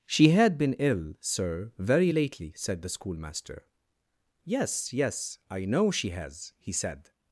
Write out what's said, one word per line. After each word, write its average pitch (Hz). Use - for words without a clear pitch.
"She 156
had 190
been 139
ill, 92
sir, 90
very 147
lately," 143
said 90
the 90
schoolmaster. -
"Yes, -
yes; -
I 95
know 180
she -
has," 78
he -
said. 76